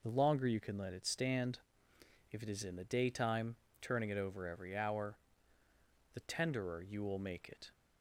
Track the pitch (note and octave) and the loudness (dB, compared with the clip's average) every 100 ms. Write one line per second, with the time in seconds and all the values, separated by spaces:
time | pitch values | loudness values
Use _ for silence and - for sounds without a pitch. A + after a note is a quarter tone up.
0 | A2+ B2 C#3+ C#3+ B2+ A2 - G2+ F#2+ F2+ | 2 6 6 6 4 2 0 -4 -4 -4
1 | - - C3 C3 B2 B2 _ _ _ - | -4 0 0 2 0 -4 _ _ _ -20
2 | - - _ A2 A2 G2+ G2 F2+ F#2 B2 | -20 -20 _ -8 -4 -4 -4 -6 0 2
3 | B2+ - A#2 A2+ A2+ A#2 _ _ - A#2+ | 2 2 2 2 0 -6 _ _ -2 0
4 | G#2+ G2+ G2 F#2+ F2+ E2+ F#2 G2 G#2+ G#2+ | 2 0 -2 -2 -6 -6 -4 0 0 0
5 | G#2 G#2+ _ _ _ _ _ _ _ _ | -2 -8 _ _ _ _ _ _ _ _
6 | _ - - - E3 B2+ F#2 E2 F#2 G#2 | _ -14 -8 -2 0 2 -2 -4 -4 -4
7 | G2+ G2 G2 F2 - - - _ _ _ | -2 -2 -2 -6 -10 -16 -16 _ _ _